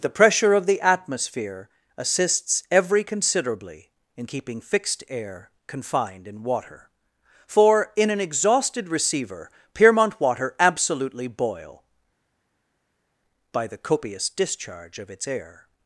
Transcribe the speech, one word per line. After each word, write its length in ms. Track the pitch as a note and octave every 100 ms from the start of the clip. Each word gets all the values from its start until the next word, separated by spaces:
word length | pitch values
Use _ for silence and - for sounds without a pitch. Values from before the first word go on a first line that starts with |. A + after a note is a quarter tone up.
The 80 | C#3
pressure 440 | - G#3+ - G#3+
of 100 | G3+
the 160 | F3+ G3
atmosphere 880 | F#3 F#3 - B2+ - B2+ G#2 F#2+ G2+ _ _
assists 680 | - B2+ - F3+ - - - -
every 320 | F3+ F3+ G#3
considerably 880 | G#3 G#3 - F#3 B2 G#2+ G2 D#2 _ _ _ -
in 120 | A#2+
keeping 340 | C#3 - A2+
fixed 420 | - G3+ - - -
air 420 | B2+ G#2 F#2 G2+ _ -
confined 640 | C3+ A#2+ C#3+ G#2+ F#2+ F#2+
in 160 | G#2
water; 460 | A2+ A#2+ - - _ _ _ _ _ _ _
for 460 | G#3 G#3+ G#3+ - -
in 140 | G#3+
an 100 | G3+
exhausted 680 | F#3 C#3 G3 B3+ B3+ B3 F3+
receiver, 600 | D#3+ - D3+ A2 F2+ D#2+ _ _
Pyrmont 460 | - A3 A3+ A3 -
water 340 | C3+ A#2+ C3 -
absolutely 680 | F3+ E3 - D3 C3 A#2+ B2
boil, 560 | G#2+ A#2+ F2+ D2+ - _ _ _ _ _ _ _ _ _ _ _ _ _ _ _ _ _
by 160 | A#2+ A2+
the 80 | G#2
copious 520 | - D3+ A#2 F#2+ -
discharge 680 | - F#3+ - - F2 E2+ -
of 100 | G2+
its 200 | F#2+ -
air. 380 | B2+ E2 E2 _ _